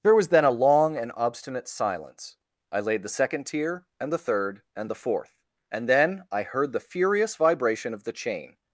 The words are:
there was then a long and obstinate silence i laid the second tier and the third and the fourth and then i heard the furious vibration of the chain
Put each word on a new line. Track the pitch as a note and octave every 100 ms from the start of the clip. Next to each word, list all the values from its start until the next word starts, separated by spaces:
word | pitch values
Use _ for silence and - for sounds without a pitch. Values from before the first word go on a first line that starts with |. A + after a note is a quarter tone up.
there | G#3
was | A3 F3
then | E3
a | D3
long | A#2+ C3+ D3 D#3 D3+
and | A#2
obstinate | - A#2 - - B2+ -
silence | - A2 F2 C#2 - - _ _ _ _
i | G2+
laid | G#2 A2
the | G2+
second | - C3 D3
tier | C3+ D3+ D#3 F3+ _ _
and | C3+
the | E3
third | - G#2 G2 G2+ _
and | - A2
the |
fourth | A2 B2 G2 - _ _ _ _
and | A2 A#2
then | C3 D#3+ F#3+ F#3
i | G#2
heard | G2+ C3 C#3+
the | A2+
furious | - F3+ F#3 G3+ G#3+ -
vibration | D#3+ D#3+ A#2+ A2 B2
of | A2
the | A2+
chain | - A#2+ F2+ C2 _ _